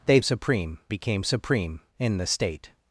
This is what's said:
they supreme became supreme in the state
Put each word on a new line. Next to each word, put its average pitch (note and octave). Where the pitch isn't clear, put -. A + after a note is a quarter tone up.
they C3+
supreme G2
became G2+
supreme F2+
in A2+
the F2+
state -